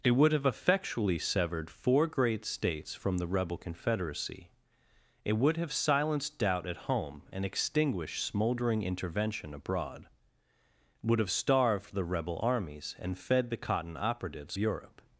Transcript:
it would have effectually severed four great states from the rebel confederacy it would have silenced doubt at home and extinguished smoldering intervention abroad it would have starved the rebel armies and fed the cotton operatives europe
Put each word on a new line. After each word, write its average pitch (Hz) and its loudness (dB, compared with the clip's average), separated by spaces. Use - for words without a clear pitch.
it 127 6
would 143 6
have 143 2
effectually 120 2
severed 82 0
four 139 2
great 120 0
states - -4
from 92 0
the 87 -2
rebel 87 -2
confederacy 87 -4
it 107 0
would 139 2
have 165 -4
silenced 147 0
doubt 92 0
at - -6
home 76 -2
and 98 -4
extinguished 101 -2
smoldering 117 0
intervention 92 -4
abroad 73 -4
it - -20
would 113 4
have 101 0
starved 123 2
the 98 2
rebel 85 -2
armies 95 -2
and 92 -4
fed 127 2
the 117 -4
cotton 85 -2
operatives 73 -4
europe 101 -2